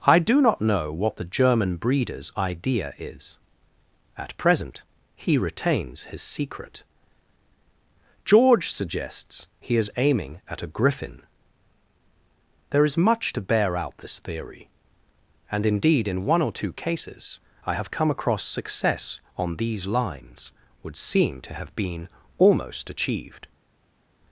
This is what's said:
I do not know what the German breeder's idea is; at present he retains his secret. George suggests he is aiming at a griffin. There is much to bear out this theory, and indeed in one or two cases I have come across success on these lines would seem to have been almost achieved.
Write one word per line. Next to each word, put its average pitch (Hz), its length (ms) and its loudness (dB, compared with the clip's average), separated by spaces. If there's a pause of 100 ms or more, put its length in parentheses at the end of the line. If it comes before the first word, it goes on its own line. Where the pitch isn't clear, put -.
I 147 140 6
do 226 240 4
not 254 200 4
know 95 300 2
what 92 260 -2
the 92 80 -4
German 110 500 2
breeder's 113 600 -2
idea 92 640 -2
is; 67 400 -12 (800)
at - 180 -12
present 117 460 0 (360)
he 156 200 2
retains 90 680 -2
his - 180 -6
secret. - 640 -4 (1400)
George 233 460 6
suggests - 800 -8 (100)
he - 180 0
is 110 200 2
aiming 104 420 0 (100)
at - 140 -8
a 82 60 -8
griffin. 113 540 -2 (1500)
There 147 140 4
is 147 120 0
much 214 380 2
to 117 80 -2
bear 101 340 0
out 82 220 -6
this - 220 -8
theory, 76 500 -10 (840)
and 104 140 -2
indeed 110 420 2
in 92 200 -2
one 165 160 2
or 113 100 -2
two 92 200 -6
cases - 680 -6 (260)
I 90 80 -2
have 98 160 -4
come 156 220 0
across 113 320 0
success - 760 -2 (160)
on 85 220 -2
these 107 300 -2
lines 78 640 -4 (320)
would 80 140 -10
seem 92 440 4
to - 140 -12
have - 200 -10
been 85 320 -4 (300)
almost 123 540 2
achieved. - 560 -6 (840)